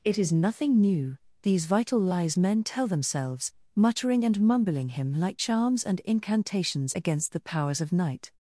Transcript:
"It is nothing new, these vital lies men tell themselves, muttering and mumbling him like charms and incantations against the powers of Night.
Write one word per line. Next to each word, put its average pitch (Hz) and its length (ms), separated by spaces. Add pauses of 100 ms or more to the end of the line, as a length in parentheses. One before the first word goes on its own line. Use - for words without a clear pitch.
"It 208 140
is 175 160
nothing 220 480
new, 147 360 (260)
these 185 240
vital 226 320
lies 180 360
men 202 280
tell 247 260
themselves, 135 640 (240)
muttering 233 480
and 220 160
mumbling 202 500
him 135 300
like 185 200
charms 233 460
and 190 180
incantations 202 920
against 156 380
the 165 80
powers 147 420
of 151 120
Night. 170 400 (160)